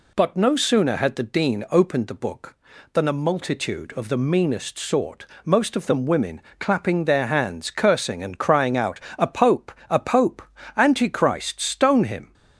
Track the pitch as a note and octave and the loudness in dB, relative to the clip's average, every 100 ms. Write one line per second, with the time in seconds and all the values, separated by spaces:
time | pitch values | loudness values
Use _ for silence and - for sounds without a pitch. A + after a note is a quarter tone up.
0 | _ - F3 F3+ A3+ D4 - A#3 D3 G#2 | _ 0 0 2 2 2 2 2 2 0
1 | C#3 C#3 A#2 D#3+ D3+ G#2 - E3 F3+ C3+ | -2 -2 -4 0 0 -2 2 2 2 0
2 | G#2 F2+ G#2 - - _ _ - _ - | -4 -6 -8 -8 -18 _ _ -20 _ 0
3 | D3+ C#3+ D#3 F3+ - D3 - E2 D#2+ - | 0 0 -2 -4 -6 -6 -4 -6 -8 -10
4 | A2 C3 C3+ F3+ E3+ G#2 - - - D3+ | -4 -2 0 0 0 -2 -8 -12 -2 -2
5 | D#2+ - - - - G3+ A3+ - - C#3+ | -2 -12 -20 -12 0 0 0 -6 -2 -2
6 | C3 E3 F#2 D#2+ - _ - F#3+ - F3 | 2 0 0 -8 -18 _ -2 -2 0 0
7 | D#3 C#3 A#2+ D3+ A2+ E2 - - G#3+ F3 | 2 0 2 0 -2 -6 -10 0 2 2
8 | - F2+ G2 F2+ - D3 B2+ B2 G#2 - | -2 -6 -8 -4 2 2 2 0 -2 -6
9 | - - E3+ - B3 F3+ - - - D#3+ | -16 -4 -4 2 2 2 -4 -20 -4 -4
10 | - B3+ A#3 - - - - - C4+ C4+ | 2 2 2 -2 -20 -20 -8 2 2 4
11 | A#3 - D#3 E2+ - - - - C4+ C4+ | 0 2 0 0 -8 -8 -8 0 4 4
12 | B2+ G2 - _ _ | 2 -4 -12 _ _